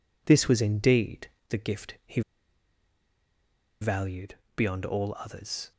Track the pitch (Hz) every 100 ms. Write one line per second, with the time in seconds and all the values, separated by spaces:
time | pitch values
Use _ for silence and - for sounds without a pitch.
0 | _ _ - 151 - 117 107 104 127 127
1 | 117 - - _ _ 107 - 98 - -
2 | _ - - _ _ _ _ _ _ _
3 | _ _ _ _ _ _ _ _ 107 98
4 | 95 90 98 - _ - 107 92 95 101
5 | 101 - - 95 101 - -